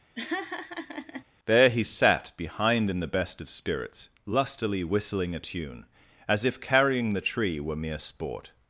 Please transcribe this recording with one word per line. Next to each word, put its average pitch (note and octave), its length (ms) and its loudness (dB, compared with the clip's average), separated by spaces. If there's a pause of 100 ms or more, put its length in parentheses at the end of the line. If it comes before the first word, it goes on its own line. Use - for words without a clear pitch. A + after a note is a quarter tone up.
(1500)
There A#2+ 240 8
he A#2 120 0
sat - 540 4
behind G#2+ 520 0
in F2+ 120 0
the E2 80 -2
best - 340 -2
of - 80 -10
spirits, - 640 -6 (160)
lustily G#2 580 0
whistling F2+ 500 0
a D#2 40 -6
tune, C#2 480 -8 (420)
as G#2 160 2
if - 160 0
carrying C3 540 4
the F#2+ 80 0
tree F#2 360 0
were D2+ 180 -4
mere D#2 220 -4
sport. - 520 -8 (200)